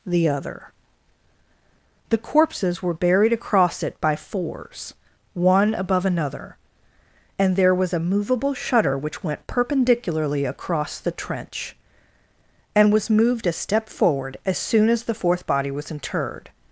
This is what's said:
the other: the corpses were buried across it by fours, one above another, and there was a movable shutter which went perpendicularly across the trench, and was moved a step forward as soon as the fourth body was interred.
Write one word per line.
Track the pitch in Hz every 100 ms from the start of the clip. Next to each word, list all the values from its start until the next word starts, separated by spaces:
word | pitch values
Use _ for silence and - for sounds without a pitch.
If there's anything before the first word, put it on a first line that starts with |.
the | - 175 156
other: | 143 - - - _ _ _ _ _ _ _ _ _ _ _ _ _ _
the | 214
corpses | - 302 320 - 180 175
were | 180
buried | 165 175 190 220
across | 226 - 196 175 -
it | 156 -
by | 156 151
fours, | - 196 165 - - - - - _ _ _
one | 175 175 190 208
above | 220 180 185 185
another, | 175 143 135 - - _ _ _ _ _ _ _ _
and | 190 185
there | 185
was | 185 180
a | 170
movable | 170 196 208 247 277
shutter | 269 - 247 170 135
which | 151 -
went | 170 151 -
perpendicularly | - 247 277 247 240 - 156 151 143 131
across | 143 - 165 151 -
the | 175
trench, | - - 135 - - - - _ _ _ _ _ _ _ _ _ 208
and | 208
was | 208 -
moved | 214 233 240 180
a |
step | 160 - 165 -
forward | - 190 139 135 135 -
as | 180
soon | - 220 220
as | 233
the | - 214
fourth | 175 175 -
body | 139 139
was | 139 -
interred. | 151 - 180 127 - - _ _